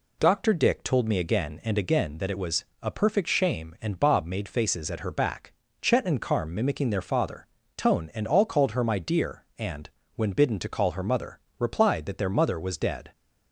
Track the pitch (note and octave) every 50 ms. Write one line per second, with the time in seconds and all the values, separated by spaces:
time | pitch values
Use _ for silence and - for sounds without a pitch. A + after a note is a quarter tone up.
0 | _ _ _ _ - E3 G3+ - - A3+ G3+ E3 B2+ G#2 E2+ - _ - B2+ B2+
1 | A#2 A2+ G#2+ F#2 E2+ E2 A2+ G2+ D#2+ D2+ D#2 - - A#2 G#2+ G#2 F#2+ - D#3+ D3+
2 | G2 D2+ D2 D#2+ F#2+ F#2 G2 G2 F#2+ E2+ D#2+ - - _ _ _ - A2+ - -
3 | G#3 G#3+ - G#3 E3 - - - F#3 F3 A#2 D#2+ D#2+ E2 E2 - - G#2+ F#2+ -
4 | - D3+ C#3 G2 D#2 E2+ F#2 G2 G2+ - - B2 A2+ G#2+ - E2+ D#2 D#2 F2 E2
5 | - F#2 D#2+ - C3 E2+ - - - - _ _ _ _ _ _ - - A#3 C4
6 | B3+ F#3 D3+ A#2 - - D3+ A#2 D#2 D#2 E2+ G2+ A#2 C#3 C#3 - C#3+ A#2+ G#2 F#2+
7 | - - C3+ B2+ G#2 - - - - _ _ _ _ _ _ - - A#3+ G3 F#2
8 | D#2+ D#2+ - A2+ G#2+ F#2+ C3+ F#3 A3 - - D3+ C#3 B2 G#2+ B2+ A#2+ A2+ G#2+ G2
9 | E2 - E3+ F3 G#2 C#2+ - - _ _ _ - A2 F#2+ D#2+ D2 D2+ - _ _
10 | _ _ _ - A2 G#2 F#2 - D3 B2+ A2+ F#2 - A2 - - G#2 F#2 D#2+ F#2
11 | F2+ G#2 B2+ A2 - - - _ _ _ _ _ A#2+ A#2 - - A3 G#3 A#2+ E2+
12 | D2+ G2+ F#2 - G#2 F#2+ G2 C#3 E3 C3+ F#2 D#2+ E2 F#2 F2+ - - G2 D2 B1+
13 | - - _ _ _ _ _ _ _ _